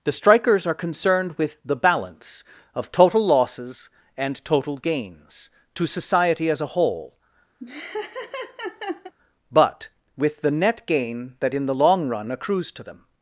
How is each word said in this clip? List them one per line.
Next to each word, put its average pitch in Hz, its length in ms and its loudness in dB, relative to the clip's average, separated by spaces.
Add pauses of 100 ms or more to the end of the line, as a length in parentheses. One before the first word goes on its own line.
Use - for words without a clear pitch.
The 147 80 0
strikers 214 540 4
are 170 80 -2
concerned 180 640 -2
with 151 260 -2
the 143 120 -2
balance 120 680 -2 (300)
of - 180 -6
total 185 340 6
losses 127 640 0 (280)
and 135 260 -4
total 143 340 -2
gains 107 720 -8 (260)
to 175 100 -2
society 165 640 2
as 151 100 0
a 147 80 -4
whole, 98 480 -2 (2250)
but 131 380 2 (280)
with 147 240 -2
the 147 100 0
net 185 360 0
gain 127 540 -4
that 127 120 0
in 139 140 -4
the 135 80 -2
long 156 340 2
run 110 220 -6
accrues 180 420 -4
to - 100 -18
them. - 260 -20 (160)